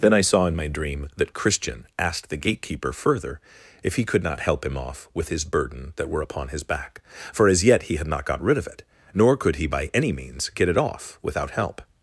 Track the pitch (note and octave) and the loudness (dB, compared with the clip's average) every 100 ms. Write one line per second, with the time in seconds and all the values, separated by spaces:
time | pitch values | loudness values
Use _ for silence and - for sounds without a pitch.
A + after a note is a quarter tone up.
0 | G#2+ G#2+ F#2 G2 F2+ E2 D2+ D2 D2+ C#2+ | 8 6 6 4 4 0 -4 -4 -4 -6
1 | C#2+ - - - A2 - - A#1 - - | -8 -4 -4 0 0 0 -4 -10 -14 -4
2 | E2+ - - D2+ - E2+ - D2+ C2+ - | -4 -4 -8 -4 -2 -2 -6 -6 -6 -2
3 | - C#3 C2+ C2+ _ - - - - - | 0 0 -2 -10 _ -20 -20 -6 -4 -2
4 | A2+ G2+ F2 C#2+ - D2 - C2+ B1+ - | 0 0 0 -2 -2 -2 -2 -6 -8 -12
5 | - - - D#2+ D#2+ E2 B1+ B1 C#2 - | -10 -8 -4 -6 -2 -2 -2 -8 -12 -8
6 | - D#2+ D2+ - C2+ C#2+ - D2 - - | -4 -4 -4 -8 -8 -10 -6 -6 -6 -18
7 | _ - - - G#2 F#2 G#2+ A#2 - D#2+ | _ -18 -10 4 6 8 6 6 4 -4
8 | D#2+ C#2+ C#2 C#2 G2+ C#3+ - - _ _ | -2 -4 -2 -2 0 0 -2 -14 _ _
9 | _ F#2+ A#2 C3+ - - D2 C2+ D#2 A2+ | _ 4 6 6 2 0 -2 -2 0 0
10 | D3 C#2 B1+ B1+ - - F2 F2+ C#3+ - | 0 -2 -8 -8 -8 0 2 2 0 -4
11 | - - - - - - G#2 - - _ | -14 -8 -6 -4 -4 -4 -4 -6 -20 _